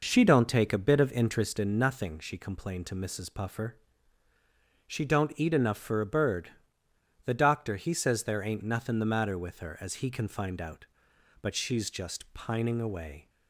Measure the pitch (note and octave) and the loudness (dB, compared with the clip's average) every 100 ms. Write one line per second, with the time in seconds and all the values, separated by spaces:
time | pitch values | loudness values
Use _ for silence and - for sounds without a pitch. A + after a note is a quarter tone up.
0 | - B3 A3 C3+ A#2+ B2 G#2+ G2+ F#2+ C#3+ | 4 6 8 8 6 2 2 2 4 4
1 | C#3 B2 A2+ A#2 G#2 - G2+ G#2 C3 C3 | 4 2 0 2 -2 -2 0 2 0 0
2 | F2+ D#2 - F#2 - F#2+ - F2+ E2+ F#2+ | -8 -8 -10 -10 -10 -8 -8 -8 -6 -6
3 | F#2 - F2+ - F#2+ - A2+ - _ _ | -6 -8 -10 -8 -8 -6 -8 -8 _ _
4 | _ _ _ _ _ _ _ _ _ - | _ _ _ _ _ _ _ _ _ -8
5 | C#3+ D3+ D3+ - D#3+ D#3 A#2 G#2 - A2 | 2 2 2 0 2 4 2 0 -2 -2
6 | G2+ D#3 D3 F2+ - - _ _ _ _ | 0 2 2 0 -6 -20 _ _ _ _
7 | _ _ - A#2+ D3 D3 - G2+ - - | _ _ -6 4 4 4 -2 -4 -4 0
8 | C#3 A#2 - G#2+ G2+ G#2+ G#2+ A#2 - A2+ | 0 0 0 -2 -2 -4 -2 -2 0 0
9 | G#2+ A2 G#2 F#2 F2 - E2 E2 F#2+ - | 2 2 0 -2 -6 -8 -12 -10 -10 -6
10 | C3 B2+ G#2+ - F#2+ F2+ E2 - - _ | -6 -4 -6 -4 -6 -6 -8 -10 -20 _
11 | _ _ _ _ G#2 - - A#2+ G2+ - | _ _ _ _ -6 -4 -2 -2 -2 -6
12 | F2 - - - - A2+ A#2 A#2 A2+ F#2 | -8 -10 -12 -12 -4 -2 0 -2 -4 -6
13 | D2+ D2 _ _ | -8 -14 _ _